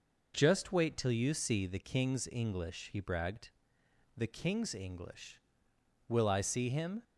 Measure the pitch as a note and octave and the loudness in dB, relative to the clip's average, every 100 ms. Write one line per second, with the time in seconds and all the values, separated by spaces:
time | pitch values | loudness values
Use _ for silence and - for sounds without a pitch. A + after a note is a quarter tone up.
0 | _ _ _ - C#3+ F#3+ - F#3 D#3+ - | _ _ _ 4 6 6 2 2 2 0
1 | B2+ A#2 B2+ D#3 - G#2+ F#2+ F#2+ - C3+ | 0 2 2 0 0 0 0 -4 -2 0
2 | B2+ C3 - A#2+ A2+ F#2 E2+ - - G#2 | 0 0 -2 -2 -2 -2 -4 -6 -6 -6
3 | F#2+ F2 F2 G#2+ - _ _ _ _ _ | -2 -2 -2 -6 -16 _ _ _ _ _
4 | _ - A#2 - E3 G#3+ A3+ - F#2+ F#2 | _ -6 -6 -2 -2 -2 -4 -6 -8 -8
5 | - - - - _ _ _ _ _ _ | -12 -14 -18 -20 _ _ _ _ _ _
6 | - A#2 G#2+ G2 G2+ B2 B2 C#3 E3 G#3+ | 0 4 6 4 2 0 0 -2 -4 -6
7 | _ | _